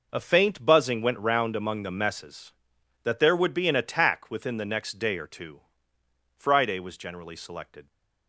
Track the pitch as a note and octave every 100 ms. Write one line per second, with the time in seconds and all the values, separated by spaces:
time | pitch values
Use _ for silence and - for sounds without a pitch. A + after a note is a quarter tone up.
0 | _ - - F3 G#3 - A#2 D#3 B2 A#2
1 | A#2 A#2+ A2 A#2 A2+ A2 G#2+ G#2+ G2 F#2
2 | G#2 - D2+ - - _ _ _ _ _
3 | A#2 A#2 D3+ F3 F3 C#3+ F3+ C3+ A2 E3
4 | D#3 F2 - A2 B2+ A#2 G2+ A2 - G2
5 | A2 F2+ D2+ - E2 C#2+ _ _ _ _
6 | _ _ _ _ C#3+ C#3+ A#2+ F#2 F2+ F2
7 | F2+ F2 E2+ E2 - E2+ D#2 - C#2+ _
8 | _ _